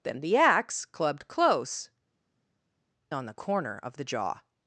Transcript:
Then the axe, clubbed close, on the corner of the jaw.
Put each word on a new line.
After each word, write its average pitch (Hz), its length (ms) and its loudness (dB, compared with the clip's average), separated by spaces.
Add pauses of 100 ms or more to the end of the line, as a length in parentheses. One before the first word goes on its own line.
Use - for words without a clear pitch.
Then 120 160 -6
the 165 180 0
axe, 233 480 4
clubbed 147 420 -2
close, 202 600 0 (1200)
on 135 140 -6
the 107 80 -10
corner 135 520 -4
of 127 140 -12
the 143 80 -8
jaw. 107 360 -4 (260)